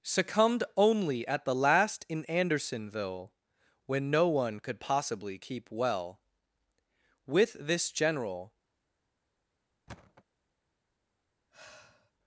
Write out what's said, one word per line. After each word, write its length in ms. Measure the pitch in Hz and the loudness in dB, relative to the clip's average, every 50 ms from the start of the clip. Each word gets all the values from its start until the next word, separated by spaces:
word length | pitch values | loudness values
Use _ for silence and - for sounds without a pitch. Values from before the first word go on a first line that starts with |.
| _ | _
Succumbed 600 | - - 190 180 - - 208 220 226 240 233 - - _ | -2 -2 -2 -2 0 4 4 4 4 4 0 -4 -4 _
only 520 | - 202 220 226 214 196 151 131 120 107 | 4 6 6 6 4 0 0 -2 -2 -2
at 180 | - 139 143 - | -2 -4 -2 0
the 80 | 135 127 | -2 0
last 520 | 131 135 139 156 180 208 214 - - - - | 4 4 6 6 6 4 2 -2 -12 -8 -6
in 160 | 160 156 156 | -6 -6 -4
Andersonville, 1080 | - 160 175 185 180 156 139 - - 135 117 107 104 101 110 101 92 92 92 90 - _ _ _ _ _ _ _ _ _ _ _ | -2 -2 0 2 2 0 -2 -2 -6 -6 -8 -8 -8 -6 -6 -4 -4 -6 -8 -12 -14 _ _ _ _ _ _ _ _ _ _ _
when 240 | - 131 139 139 139 | -2 -2 -2 0 2
no 200 | 147 156 175 175 | 4 4 4 4
one 300 | 156 139 123 113 107 104 | 4 2 0 0 -4 -6
could 200 | - - 117 101 | -8 -10 -10 -8
possibly 580 | - - 139 139 143 - 117 98 101 101 95 | -2 0 0 0 0 -2 -6 -6 -6 -10 -10
keep 360 | 95 - - 131 117 - - | -10 -10 -10 -10 -10 -10 -10
well. 500 | 113 110 123 123 107 95 87 87 95 _ _ _ _ _ _ _ _ _ _ _ _ _ _ _ _ _ _ _ _ _ _ | -4 -2 0 0 0 -2 -4 -8 -12 _ _ _ _ _ _ _ _ _ _ _ _ _ _ _ _ _ _ _ _ _ _
With 300 | - 139 180 226 226 - - | 0 2 2 2 2 0 -12
this 320 | 143 147 170 170 - - | -4 -2 -2 -2 -2 -6
general 640 | - - 151 156 160 139 117 101 90 90 92 104 _ _ _ _ _ _ _ _ _ _ _ _ _ _ _ _ _ _ _ _ _ _ _ _ _ _ _ - - - - _ _ - _ _ _ _ _ _ _ _ _ _ _ _ _ _ _ _ _ _ _ _ _ _ _ _ _ _ _ - - - - - - - _ _ _ _ _ _ _ | -2 0 0 0 0 0 -4 -4 -6 -8 -10 -14 _ _ _ _ _ _ _ _ _ _ _ _ _ _ _ _ _ _ _ _ _ _ _ _ _ _ _ -20 -20 -20 -20 _ _ -20 _ _ _ _ _ _ _ _ _ _ _ _ _ _ _ _ _ _ _ _ _ _ _ _ _ _ _ -20 -20 -20 -20 -20 -20 -20 _ _ _ _ _ _ _